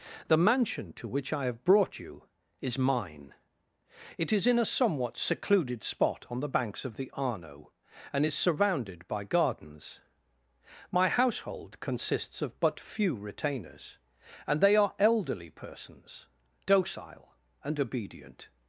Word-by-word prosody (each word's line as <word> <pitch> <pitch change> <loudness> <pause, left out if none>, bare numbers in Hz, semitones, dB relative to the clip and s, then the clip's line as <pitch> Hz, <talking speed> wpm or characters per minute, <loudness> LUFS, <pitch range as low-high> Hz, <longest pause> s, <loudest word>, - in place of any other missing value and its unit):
The 160 - +6
mansion 230 +7 +2
to - - -9
which 140 +2 -3
I 140 -3 -1
have 125 -1 -4
brought 195 +1 +5
you - - -13 0.4
is 125 -1 -3
mine. 105 - -1 0.8
It 165 +6 0
is 210 +2 +2
in 245 -1 +5
a 235 - +3
somewhat 155 - 0
secluded 135 - +1
spot - - 0
on 120 - -4
the 145 +2 -3
banks 120 -2 -2
of 120 -4 -6
the 135 +1 -7
Arno, 85 - -5 0.4
and 140 +1 +2
is 155 -1 +1
surrounded 145 - 0
by 105 -1 -3
gardens. 100 - -2 0.9
My 185 +1 +4
household 245 +1 -1
consists - - -3
of - - -5
but - - +1
few 195 - -1
retainers; 105 - -6 0.5
and 150 - 0
they 200 +1 +7
are 210 -1 +4
elderly 195 - +2
persons - - -14 0.4
docile 195 -2 0 0.3
and 150 +1 -4
obedient. 125 -6 -6
140 Hz, 140 wpm, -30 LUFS, -, 0.9 s, they